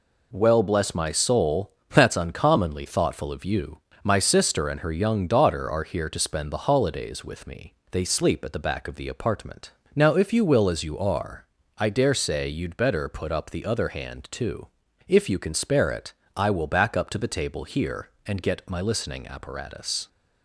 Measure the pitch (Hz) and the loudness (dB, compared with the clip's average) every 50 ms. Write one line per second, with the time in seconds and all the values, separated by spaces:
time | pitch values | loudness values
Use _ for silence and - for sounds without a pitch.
0 | _ _ _ _ _ _ 113 95 107 113 117 117 104 92 104 101 98 - - 87 | _ _ _ _ _ _ 0 4 6 6 8 6 6 4 4 2 2 2 -2 -2
1 | 80 78 80 - - - 123 117 85 76 76 92 104 - _ _ _ _ - 156 | -2 -2 0 0 2 2 4 4 4 2 0 -2 -4 -6 _ _ _ _ 4 6
2 | 131 110 - 92 85 87 - - - 151 160 127 92 80 71 71 69 - - - | 6 6 4 -2 -4 -4 -2 2 4 4 4 4 2 -2 -4 -8 -10 -4 0 0
3 | 85 73 - - - 73 71 67 - 92 107 101 71 - 76 - _ _ _ _ | 0 0 -2 -4 -8 -8 -8 -6 -4 -2 -2 -2 -2 -6 -12 -18 _ _ _ _
4 | _ 98 101 101 - - - 190 185 - - - 76 71 73 73 - 82 80 82 | _ 2 2 4 4 4 4 4 4 2 -2 -2 -2 -2 -4 -4 -6 -6 -2 0
5 | 104 110 110 104 92 80 113 127 151 110 80 71 67 60 73 80 78 - - 90 | 0 0 0 0 0 2 4 4 4 4 2 0 -6 -4 -4 -4 -4 -4 -4 -4
6 | 78 76 - - - - - 78 73 76 73 - - - 143 139 113 82 76 69 | -4 -4 -4 -4 -4 -2 -2 -6 -4 -4 -6 -4 2 2 4 4 2 0 -2 -6
7 | 58 55 - - - - - - - - 62 50 - - _ _ _ _ - 92 | -8 -8 -10 -10 -10 -12 -14 -12 -12 -14 -14 -14 -16 -20 _ _ _ _ -4 -4
8 | 92 - - - 165 165 110 - - - - 76 73 78 67 - - - - 71 | -2 0 0 2 2 2 2 0 -4 -8 -8 -4 -4 -4 -4 -4 -8 -12 -10 -8
9 | 69 67 67 _ - 117 104 - - - - - - - _ _ _ _ _ 139 | -10 -10 -10 _ -2 -2 -2 -2 -6 -16 -16 -16 -20 -20 _ _ _ _ _ 4
10 | 147 156 143 180 202 - 233 233 220 165 143 113 104 92 87 80 - 78 76 - | 4 4 6 4 2 2 2 2 4 6 6 6 6 4 2 0 -4 -6 -4 -2
11 | 95 101 85 64 - - - - _ _ _ _ _ _ _ - 107 110 101 127 | 0 0 0 0 -2 -6 -12 -18 _ _ _ _ _ _ _ -2 -2 0 2 4
12 | 127 143 131 - - - 80 73 69 71 73 80 90 85 85 - 113 135 98 78 | 4 4 4 2 0 -2 -2 -2 -2 -4 -4 -4 -6 -6 -2 0 0 0 0 -2
13 | 71 71 - - - 78 80 78 - - - 85 - 101 117 120 92 - - 78 | -4 -6 -8 -8 -6 -4 -4 -4 -4 -6 -10 -8 -4 -2 -2 0 -2 -2 -4 -6
14 | 64 62 62 65 - - - - 123 98 67 - - _ _ _ _ _ _ _ | -10 -8 -12 -14 -14 -14 -6 -4 -4 -4 -4 -8 -12 _ _ _ _ _ _ _
15 | _ - 180 196 - - 98 85 - 85 80 - - - 139 143 101 73 58 57 | _ 4 4 4 4 2 -2 -2 -2 -4 -4 -4 -2 0 2 2 2 2 -2 -6
16 | - - _ _ _ _ _ - 98 107 101 87 78 73 87 90 101 - - 90 | -10 -14 _ _ _ _ _ 0 0 2 2 0 0 2 4 2 2 4 2 -4
17 | 85 - - 101 117 - - 92 76 71 73 78 76 - - 143 104 69 - - | -2 -2 -4 -4 -4 -4 -4 -4 -4 -4 -6 -8 -10 -4 -2 -2 -2 -2 -4 -8
18 | - _ _ _ _ - 101 95 - 98 90 - _ - 92 87 95 110 110 - | -10 _ _ _ _ -6 -6 -2 0 -2 -2 -2 _ -8 -6 -4 -2 -2 -2 -2
19 | - - 65 65 62 - 67 69 - - 65 69 69 - - - - - - - | -4 -6 -10 -10 -10 -12 -14 -14 -12 -10 -10 -10 -10 -10 -14 -12 -8 -6 -6 -6
20 | - _ _ _ _ _ _ _ | -6 _ _ _ _ _ _ _